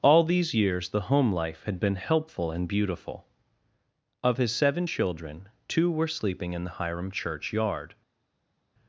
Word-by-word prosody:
All 155 +4 +9
these 170 -1 +1
years 90 -4 +2
the 105 +4 -2
home 140 -5 +5
life 80 -3 -3
had 100 -4 -3
been 100 +1 +1
helpful 155 - -1
and 85 +2 -3
beautiful. 100 -1 -3 1.0
Of 125 0 +3
his 120 -3 +2
seven 145 +6 +3
children, 85 - -3 0.2
two 170 +2 +3
were 160 -1 +1
sleeping 95 - -3
in 85 0 -4
the 90 0 -8
Hiram 85 +1 -3
church - - -4
yard. 110 -2 -2
105 Hz, 155 wpm, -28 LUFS, 90-145 Hz, 1.0 s, All